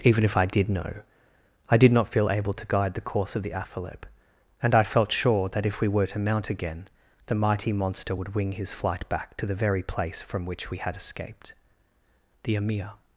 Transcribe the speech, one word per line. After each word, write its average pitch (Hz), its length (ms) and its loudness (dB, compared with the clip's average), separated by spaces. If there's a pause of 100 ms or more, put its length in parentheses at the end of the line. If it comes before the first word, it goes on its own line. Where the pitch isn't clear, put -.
Even 110 200 6
if 104 120 2
I 95 100 4
did 95 240 0
know, 95 320 -4 (680)
I 117 80 6
did 120 140 10
not 120 180 4
feel 104 200 2
able 101 240 -2
to - 140 -10
guide 98 280 0
the - 60 -6
course - 340 -4
of 104 80 -2
the 95 100 -6
athaleb; 92 500 -10 (580)
and 117 140 4
I 110 80 8
felt - 280 2
sure 101 380 2
that 101 160 -4
if 104 160 -2
we 110 60 2
were 101 200 2
to - 120 -6
mount 104 300 -2
again, 85 380 -6 (400)
the 113 80 0
mighty 107 380 0
monster 95 420 -2
would 92 200 -6
wing 98 200 -2
his 95 200 -6
flight - 360 -2
back - 280 -6
to - 80 -4
the 101 100 -2
very 101 260 0
place - 400 -6
from 90 240 -6
which 90 240 -8
we 90 80 -6
had 90 180 -6
escaped - 580 -10 (920)
the 107 120 0
amir. 101 360 -2 (240)